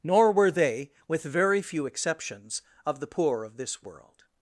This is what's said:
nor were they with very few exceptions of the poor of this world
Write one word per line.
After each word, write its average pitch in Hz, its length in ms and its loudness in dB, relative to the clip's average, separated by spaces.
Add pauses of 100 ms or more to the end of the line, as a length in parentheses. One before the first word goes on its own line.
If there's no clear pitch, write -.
nor 214 280 4
were 196 200 4
they 139 400 0 (160)
with 160 160 -2
very 190 380 0
few 156 260 -6
exceptions 113 760 -8 (240)
of 139 140 -4
the 143 60 -8
poor 135 380 -2
of 110 120 -16
this - 260 -10
world 76 420 -20 (180)